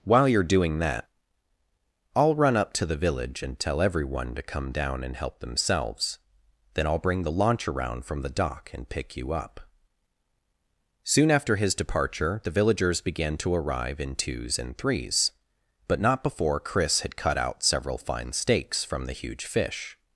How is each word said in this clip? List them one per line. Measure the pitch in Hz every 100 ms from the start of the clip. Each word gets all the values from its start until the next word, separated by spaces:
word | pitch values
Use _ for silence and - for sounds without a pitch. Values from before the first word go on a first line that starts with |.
While | 95 120 139
you're | 110
doing | 82 95 85 78
that, | 80 58 - _ _ _ _ _ _ _ _ _ _
I'll | 123 151
run | 151 143 113
up | 98
to | - 82
the |
village | 78 85 65 62 64
and | 65 65
tell | - 73
everyone | 95 85 69 67 62
to | 58
come | - 76 67
down | 69 69 65
and | 64
help | 67 67 _
themselves, | 60 58 - 87 58 - - - _ _ _ _ _
then | - 76
I'll | 80
bring | 92 90
the | 80
launch | 85 107 117 -
around | 67 62 60
from | - 73
the | 67
dock | 69 85 - -
and | - -
pick | - -
you | - 64
up." | 85 - - - _ _ _ _ _ _ _ _ _ _ _ _ _
Soon | - 139 156
after | 147 -
his | 101 101
departure | - 90 82 67 - 80 107
the | -
villagers | 82 107 107 90 85
began | - 80 78 78
to | 92
arrive | 87 73 64 62 67
in | 69
twos | 67 - 62 60 -
and | 62
threes, | 62 135 127 113 - - _ _ _ _ _ -
but | 85
not | 110 131
before | 147 - 78 73
Chris | - 98 76 -
had | -
cut | - - 69
out | 62 -
several | - 71 65 62
fine | - 60 60
steaks | - - 107 - -
from | - 67
the | 64
huge | - - -
fish. | - 113 85 - - - _